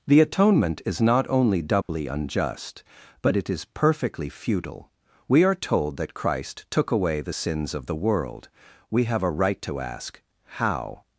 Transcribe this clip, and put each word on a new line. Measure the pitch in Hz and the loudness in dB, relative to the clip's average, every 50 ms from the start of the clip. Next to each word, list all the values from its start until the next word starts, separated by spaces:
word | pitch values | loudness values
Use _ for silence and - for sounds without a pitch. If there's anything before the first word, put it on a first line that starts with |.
| _ | _
The | - 143 151 | 6 6 6
Atonement | 156 156 - - 196 214 202 156 92 82 80 - - | 6 4 4 2 4 6 6 4 4 2 -2 -2 -4
is | 110 90 - | -4 0 2
not | 113 113 120 131 - - | 4 4 4 2 2 0
only | 135 131 127 113 98 87 | 2 2 2 2 2 0
doubly | 76 78 110 101 - - 80 80 73 | 0 0 0 0 0 -2 -6 -6 -4
unjust, | 64 67 76 76 67 - 101 82 65 52 - - - - - _ _ - - - - _ _ | -4 -4 -4 -4 -2 -2 -2 -2 -2 -4 -8 -14 -16 -16 -18 _ _ -20 -20 -20 -20 _ _
but | - 117 90 | -2 0 0
it | 101 92 - | 0 0 -2
is | 92 80 - | -6 -6 -6
perfectly | _ _ - - 156 151 - - 117 - - 78 71 | _ _ 0 2 2 2 2 -4 -6 -4 -6 -8 -8
futile. | - - - - 104 90 - 76 - - - _ _ _ _ _ _ _ _ | -8 -8 -4 -2 -2 -2 -2 -6 -12 -14 -18 _ _ _ _ _ _ _ _
We | - 123 151 180 | 4 4 6 6
are | 190 190 | 4 2
told | 185 - - 117 90 76 76 71 | -2 -2 0 0 0 0 -2 -2
that | 69 82 - - | -6 -8 -8 -8
Christ | - - 85 73 67 67 - - - - _ | -4 -2 -2 -2 -2 -6 -10 -14 -16 -14 _
took | - 156 147 - | -2 -2 0 2
away | 131 107 92 82 78 76 | 0 0 0 0 -2 -2
the | 76 85 | -4 -6
sins | 80 - - 90 80 76 78 73 - | -8 -4 -4 -2 -2 -2 -2 -4 -6
of | 73 64 | -8 -6
the | - 82 | -6 -6
world; | 78 87 110 107 90 69 60 55 55 - - _ _ - - - _ _ _ | -2 0 0 0 0 -2 -4 -8 -14 -18 -20 _ _ -20 -20 -20 _ _ _
we | 107 120 120 | 0 0 0
have | 110 120 107 92 | 0 0 0 0
a | 90 | 0
right | 78 80 95 98 101 _ - | 0 2 0 0 0 _ -6
to | - 73 67 | -6 -6 -6
ask, | 65 62 60 57 - - - - _ _ _ _ _ | -6 -8 -8 -10 -12 -14 -16 -18 _ _ _ _ _
"how?" | _ - - 123 107 87 65 55 52 52 - _ _ _ | _ -6 -2 -2 0 0 -2 -6 -8 -12 -14 _ _ _